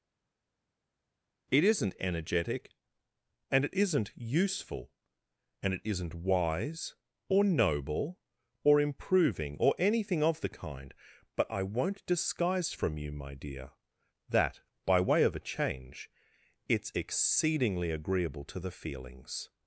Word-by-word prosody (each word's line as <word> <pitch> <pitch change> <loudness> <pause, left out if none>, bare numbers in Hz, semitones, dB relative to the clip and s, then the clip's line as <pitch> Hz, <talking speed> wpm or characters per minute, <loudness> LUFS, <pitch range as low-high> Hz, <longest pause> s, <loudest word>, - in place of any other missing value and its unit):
It 140 +4 +6
isn't 185 - +3
energetic, 85 -1 -2 0.8
and 135 +1 +5
it - - -5
isn't 180 - +2
useful, 140 - -2 0.7
and 95 - +1
it 95 - -3
isn't 90 -6 -3
wise, 90 - -1 0.3
or 195 +1 +5
noble, 115 - +1 0.4
or 145 0 +7
improving, 140 - +1
or - - +5
anything 200 -4 +2
of 160 0 +2
the - - -1
kind, 70 -3 -10 0.4
but - - +1
I 95 - -2
won't 130 - -2
disguise 180 0 +1
from 75 - -2
you, 75 -1 -6
my 70 -1 -8
dear, 65 -1 -10 0.6
that, - - +2 0.3
by 90 -1 +5
way 90 - +4
of - - +3
a - - -5
change, 65 -1 -4 0.6
it's - - 0
exceedingly 115 - +2
agreeable 80 -2 -2
to 95 - -8
the 95 0 -5
feelings. 65 -6 -8
95 Hz, 120 wpm, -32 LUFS, -, 0.8 s, or